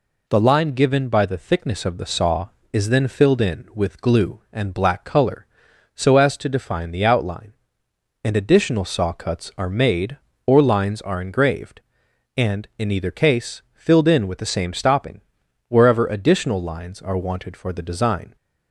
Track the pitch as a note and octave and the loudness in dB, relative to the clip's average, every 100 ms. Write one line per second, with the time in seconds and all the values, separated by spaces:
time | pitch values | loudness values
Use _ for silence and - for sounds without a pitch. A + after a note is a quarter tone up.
0 | _ _ _ A2 A#2 C#3+ D#3+ B2+ C3+ C#3 | _ _ _ 2 4 2 0 0 0 0
1 | B2+ A2+ G2 F#2 - F3+ C#3+ G#2 G2 F2 | 0 0 0 -4 -4 -4 -2 -4 -6 -6
2 | G2 - F2 E2 F#2 _ _ A2+ G#2 C3 | -8 -2 0 0 -6 _ _ -4 0 0
3 | C3+ - C#3+ B2 G2+ D#2+ - G#2 G2 - | 0 2 2 4 0 -2 -12 -4 -4 -2
4 | A#2+ A#2+ F2+ - _ A2+ G2 F#2 F#2+ F2 | 2 2 2 -4 _ -8 -6 -2 -2 -2
5 | - D3 A#2 - _ _ _ _ _ - | -2 0 0 -4 _ _ _ _ _ -2
6 | - C3 C#3+ - C#3 C3 - E2+ E2+ F2 | 4 6 4 0 -6 -6 -4 -6 -6 0
7 | G#2+ A#2+ F2 E2+ - _ _ _ _ _ | 2 2 0 -10 -18 _ _ _ _ _
8 | _ _ A2 G#2 G2+ F#3+ - A#2 F#2 - | _ _ -2 -2 2 2 2 -4 -4 -2
9 | F2 - - E2+ - - F#2 G2+ C3+ F2 | -4 -4 -8 -8 -10 -8 -6 0 0 0
10 | G2+ C#3+ _ _ - C#3 C#3 G2+ G2 G#2+ | -4 -10 _ _ 2 4 4 2 -2 -6
11 | - F#2 F#2 A2 C#3 - - - _ _ | -8 -8 -6 -2 -2 -2 -12 -20 _ _
12 | _ _ _ - A2+ G2+ G#2 - G#2+ G2 | _ _ _ -4 -2 -4 -8 -8 -4 -2
13 | F2+ - D#3 A#2+ - - _ _ - E3 | -4 0 0 0 -6 -18 _ _ 2 4
14 | D#3 D#3+ F#2+ F#2 A2+ - F2 - C3 C#3 | 4 2 0 -6 -6 -4 -4 -2 0 0
15 | C#2 - _ _ _ _ _ A#2+ A#2+ A#2 | -4 -18 _ _ _ _ _ 6 6 4
16 | A2+ G#2 G2+ - C#3 G2 F2 E2 F2 F#2 | 0 0 2 2 0 -4 -4 -10 -12 -12
17 | - F#2 F#2 F#2 - - F#2 F2+ F2 F2 | -6 -4 -4 -8 -10 -10 -8 -8 -8 -2
18 | A#2 F#2 - _ _ _ _ | 0 -2 -8 _ _ _ _